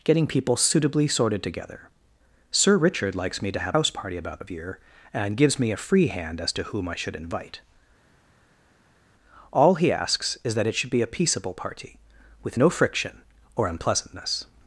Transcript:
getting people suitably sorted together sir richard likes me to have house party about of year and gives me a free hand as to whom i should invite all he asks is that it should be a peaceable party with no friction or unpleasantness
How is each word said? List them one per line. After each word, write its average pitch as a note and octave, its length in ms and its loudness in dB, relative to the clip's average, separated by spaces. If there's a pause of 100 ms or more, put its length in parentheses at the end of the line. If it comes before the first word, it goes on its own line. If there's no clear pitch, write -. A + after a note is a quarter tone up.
getting D#3+ 220 4
people B2+ 320 2
suitably D3 500 2
sorted G#2+ 360 0
together - 460 -10 (600)
sir - 260 4
richard D3+ 380 2
likes F#2 280 -4
me G2 100 -2
to F#2+ 80 -4
have F2 160 -4
house D#3 160 2
party F#2 260 -8
about E2 240 -10
of - 120 -14
year F2 300 -10 (320)
and G#2 240 -2
gives C#3 240 4
me A#2 100 2
a G2+ 60 -2
free F#3+ 320 4
hand E2 320 -6
as E2 140 -2
to F#2 100 -4
whom F#2+ 240 -4
i E2+ 80 -6
should - 180 -8
invite E2+ 460 -10 (1900)
all D#3+ 220 6
he D#3 160 2
asks - 520 -4
is A2+ 120 -4
that G#2+ 100 0
it A2 100 0
should - 140 -4
be A#2+ 140 2
a A2 40 -2
peaceable G2 460 -2
party - 460 -12 (420)
with - 160 -4
no C3+ 140 6
friction - 540 0 (340)
or G#2+ 100 2
unpleasantness - 760 -4 (220)